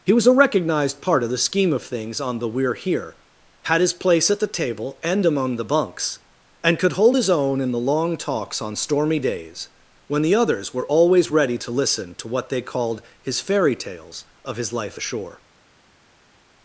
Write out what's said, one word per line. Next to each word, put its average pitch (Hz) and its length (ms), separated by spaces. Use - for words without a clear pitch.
He 202 100
was 233 120
a 247 80
recognized 170 640
part 156 220
of 117 80
the 123 80
scheme 190 340
of 131 120
things 110 360
on 127 200
the 117 80
We're 123 260
Here; 110 440
had 165 160
his 175 120
place 175 380
at 202 80
the 208 80
table 127 560
and 180 240
among 131 300
the 110 140
bunks; 139 460
and 170 160
could 175 140
hold 220 240
his 214 140
own 139 300
in 127 140
the 120 120
long 160 300
talks 117 460
on 107 160
stormy 151 420
days, 90 480
when 147 140
the 160 140
others 151 380
were 127 140
always 170 460
ready 135 260
to 120 140
listen 110 480
to - 80
what 120 220
they 127 120
called 117 400
his - 200
"fairy 190 340
tales" 85 520
of 123 120
his 110 160
life 107 280
ashore. 95 420